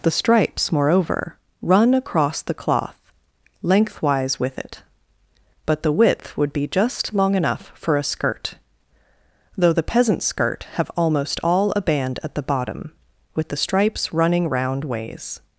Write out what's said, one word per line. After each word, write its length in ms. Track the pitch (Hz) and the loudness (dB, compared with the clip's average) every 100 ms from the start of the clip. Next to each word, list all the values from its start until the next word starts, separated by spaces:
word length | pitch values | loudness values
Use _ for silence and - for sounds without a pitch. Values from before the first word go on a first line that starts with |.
The 80 | 165 | 0
stripes, 600 | - - 233 165 - - | 0 2 4 2 -2 -2
moreover, 680 | 151 143 185 170 - - - _ _ | 2 4 2 2 -4 -6 -14 _ _
run 320 | 165 190 240 | 2 4 6
across 480 | 262 254 170 147 - | 2 0 0 0 -2
the 120 | - | -6
cloth, 440 | - - 127 - - _ _ _ _ _ _ | -4 0 -2 -2 -16 _ _ _ _ _ _
lengthwise 760 | 170 190 214 - 151 135 131 - | 2 2 2 0 0 0 -2 -2
with 180 | 131 - | -4 -4
it. 240 | - - _ _ _ _ _ _ _ _ | -12 -14 _ _ _ _ _ _ _ _
But 180 | - 151 | -4 0
the 80 | 160 | 0
width 460 | 156 220 - - - | 4 2 2 -6 -4
would 140 | 147 | -2
be 160 | 143 143 | -2 -2
just 460 | - 240 - - | 0 -2 -2 -4
long 220 | 202 190 | 0 0
enough 360 | 196 147 - - | 2 0 -2 -8
for 220 | - - 147 | -6 0 0
a 60 | |
skirt 520 | 143 - 135 - - - _ _ _ _ _ _ _ _ _ - | -2 -2 -4 -4 -10 -14 _ _ _ _ _ _ _ _ _ 2
though 160 | 175 | 4
the 100 | 165 | 4
peasant 400 | - 233 233 - | 2 2 2 2
skirt 420 | - - 117 - - | -2 -2 -2 -2 -8
have 180 | - 156 - | -4 -4 0
almost 420 | 165 151 139 - | 0 0 -2 -2
all 320 | 165 180 208 202 | 0 2 2 0
a 60 | |
band 380 | 180 151 131 127 | 0 0 -2 -4
at 120 | - - | -6 -6
the 60 | |
bottom 500 | 135 135 123 - 151 _ _ _ _ - | -2 -2 -2 -8 -12 _ _ _ _ -6
with 140 | 156 | -4
the 60 | 151 | -6
stripes 580 | - 190 214 214 - | 0 2 2 0 -4
running 340 | 160 165 175 170 | 0 2 2 0
round 360 | 131 131 135 | 0 -2 -4
ways. 560 | 143 117 113 - - - _ | -4 -4 -6 -10 -12 -14 _